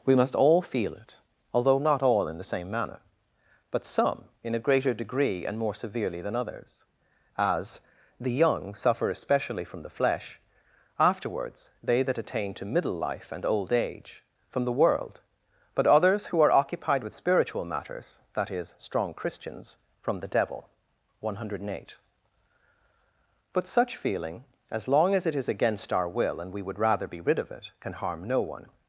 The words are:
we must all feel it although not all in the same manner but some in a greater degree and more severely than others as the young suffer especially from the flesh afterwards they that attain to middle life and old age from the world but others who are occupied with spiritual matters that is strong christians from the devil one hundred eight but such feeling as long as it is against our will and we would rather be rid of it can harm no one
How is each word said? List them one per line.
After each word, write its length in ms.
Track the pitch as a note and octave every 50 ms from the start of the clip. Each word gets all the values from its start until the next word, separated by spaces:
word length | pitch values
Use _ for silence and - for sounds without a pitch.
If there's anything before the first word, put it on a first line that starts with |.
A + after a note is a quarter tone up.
| _
we 100 | C3+ C3+
must 200 | B2+ B2 B2+ -
all 260 | - C3 D3+ E3 F3+
feel 320 | F3 - - - G#2 E2 -
it 240 | - A2+ - - _ _ _ _ _ _ _ -
although 240 | B2 A#2+ C3+ C3+
not 240 | C#3 C#3+ D#3 D3 C3
all 260 | C3+ C3 A#2 G#2 F2+
in 100 | D#2 D#2+
the 60 | E2 F#2
same 280 | - A2+ F#2 F2 F#2+
manner 280 | G#2+ A#2 G#2 - - - _ _ _ _ _ _ _ _ _ _ _ _ _ _
but 160 | - - -
some 400 | - - - A#3+ - - - - - _ _ -
in 120 | A#2 A2+
a 40 | A#2
greater 340 | A2+ D3 C#3 C3+ C3 C3+ A#2
degree 520 | G#2+ A#2 G2+ B2 C3+ C#3+ A#2+ F#2+ F2+ -
and 120 | - G#2
more 180 | A2+ A2+ G#2+ G2
severely 460 | - - G#2+ G#2 A#2 G#2+ F#2 F2 F2
than 140 | F2 G2+ G#2+
others 500 | A#2+ B2 G2 - A1 - - - - _ _ _ _ _ _ _ _ _ _ _
as 440 | - G2+ G2 F2+ E2+ F#2+ - - - _ _ _ _ _ _ _ _
the 140 | B2 C3 A#2+
young 400 | C3+ D#3+ D#3+ A2 E2 E2+ G2 G2+
suffer 380 | - - B2 A2+ - A#2 G2+
especially 520 | F#2 - - - C#3+ C#3 - - A2+ F#2 F2
from 200 | - - F2 D#2
the 100 | - -
flesh 480 | - B2+ A#2 E2+ D#2+ - - - _ _ _ _ _ _ _ _ _ _ _ _
afterwards 720 | - D3+ F3 F#3+ - - A#2+ F2+ C#2 A#1+ A#1+ - - - _ _ _ -
they 180 | B2 A#2+ B2+
that 160 | C3+ C3+ B2+
attain 360 | A#2 A2 - - A#2 G#2 G2 G2
to 120 | - G#2
middle 280 | G2+ A#2+ E3+ D#3+ B2 F#2
life 360 | E2 D#2+ D2 C2+ - - -
and 140 | - F2+ F#2
old 300 | E2+ A2 G#2 F#2+ E2+ A#2+
age 500 | A#2+ G#2+ E2 D#2 D2+ - - - - _ _ _ _ _ _
from 140 | - C3 B2
the 80 | B2
world 480 | A#2+ C3 D#3+ D#3+ F#2+ - - - - - _ _ _ _ _ _ _ _ _ _ _
but 100 | - B2+
others 420 | G#2+ C3+ D3+ E3 F#3 G3 G#3 -
who 120 | - - E3
are 120 | D3+ C#3+
occupied 520 | - C3 C#3+ - - - - - C#3+ C3+ A#2+
with 100 | G#2+ -
spiritual 520 | - _ F3+ F#3 F3 C3 - - G#2+ F2
matters 560 | F2 E2 C#2+ - - A1+ A1+ - - - - _ _ _
that 140 | G#2+ G2 -
is 240 | G2+ F2+ E2+ - -
strong 340 | _ - - - A#2+ G2+ F2
christians 640 | D#2+ - - E3+ - - - - - - - - - _ _ _ _ _
from 220 | _ - G#2 F#2
the 60 | F2+
devil 420 | F#2+ - A#2 G2+ - - - - _ _ _ _ _ _ _ _ _ _ _
one 160 | G#2+ A2 G2+
hundred 260 | G2 A2+ G#2 G#2 F2+ G2+
eight 320 | G#2 F#2+ C#2+ - - - _ _ _ _ _ _ _ _ _ _ _ _ _ _ _ _ _ _ _ _ _ _ _ _ _ _ _ _ _ _ _
but 160 | _ F#3 F3+
such 300 | - - A#3 B3 B3 -
feeling 480 | - - B2+ G2 F2+ E2 D#2+ E2 A2+ C3 _ _ _ _ _
as 160 | - A2 -
long 260 | C3 C3+ D3 E3+ F#3+ G3
as 120 | F#3+ -
it 100 | E3+ D3
is 140 | C#3+ A#2+ -
against 420 | A2 G2+ B2+ A2+ G#2+ G2+ - -
our 160 | G#2+ F#2 F2+
will 320 | F2 F#2 A#2 A2 E2 D2 D#2
and 140 | F2 F#2 F#2
we 80 | G2+
would 180 | F#2+ F#2 F#2 G2+
rather 260 | G#2+ A2 G#2+ F2+ G2
be 140 | F2 F2 E2+
rid 180 | F2 C3+ D#3+
of 140 | D#3+ - -
it 200 | - - - - _ _
can 100 | - A2+
harm 340 | F2+ - - F2+ E2+ E2 F2+
no 140 | A2 B2+ B2+
one 300 | G#2 D#2+ C#2+ G#1 - - _ _ _